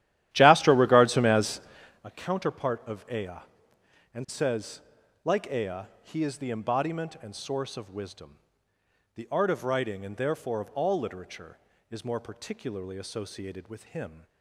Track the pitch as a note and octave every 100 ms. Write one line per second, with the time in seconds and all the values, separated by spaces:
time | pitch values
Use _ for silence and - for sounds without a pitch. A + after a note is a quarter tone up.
0 | _ _ _ - C#3+ E3 - B2+ B2 B2
1 | A#2+ - A#2 A2 G#2 - - - - _
2 | G#2 - - F#3 E3 - C3+ A#2 - G#2
3 | - A2+ F#2 E2+ - _ _ _ _ _
4 | _ A#2 C3 - C#3+ A#2 - - - _
5 | _ _ D#3 G3 - C3 G2 F#2 G2 -
6 | - D#3+ D3+ - C3 A2 A2 B2 D#3 E3
7 | D#3+ - G#2+ G2+ - C3+ C3+ - G2 G2
8 | G2 - D2+ C#2+ _ _ _ _ _ _
9 | _ - A#2 D3 G3 D#3+ B2 C3 A#2+ G2
10 | G2 G#2 C3+ D#3 C3 A2 G2 C#3 E3+ F#3+
11 | G#2 F#2 F2 - E2 - _ _ _ A2+
12 | A#2+ A#2 A#2 G#2 - - C3+ G2+ F#2 F#2+
13 | F#2+ A2+ G2+ - F#2+ F#2 F2+ A2 - E3+
14 | G2 D#2+ D#2+ _